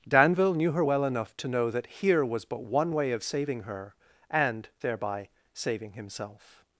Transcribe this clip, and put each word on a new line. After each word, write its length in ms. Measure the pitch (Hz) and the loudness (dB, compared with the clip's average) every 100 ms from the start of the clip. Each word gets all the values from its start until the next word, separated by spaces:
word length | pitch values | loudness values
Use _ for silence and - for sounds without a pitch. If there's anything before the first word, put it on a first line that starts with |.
| - | 6
Danville 460 | 139 147 175 190 | 8 8 6 2
knew 180 | 165 165 | 2 0
her 120 | 156 | 2
well 240 | 147 139 | 2 2
enough 300 | 139 123 107 - | 0 -2 -6 -8
to 100 | 139 | -4
know 240 | 123 117 | -2 0
that 160 | 113 - | -2 -8
here 380 | - 196 170 | -2 2 2
was 200 | 127 113 | 2 -4
but 180 | - 117 | -6 -10
one 320 | 120 131 170 | -2 0 0
way 180 | 156 139 | -2 -2
of 120 | 117 | -4
saving 380 | - 143 143 123 | -4 -4 -4 -6
her, 300 | 104 98 101 _ _ _ _ | -6 -10 -10 _ _ _ _
and 380 | 156 139 110 - _ | 0 0 -2 -12 _
thereby 460 | 131 110 104 101 98 _ _ | -6 -4 -4 -6 -10 _ _
saving 400 | - - 110 107 | -8 -6 -4 -8
himself. 720 | 101 104 - 104 104 - - _ | -14 -14 -12 -12 -14 -20 -20 _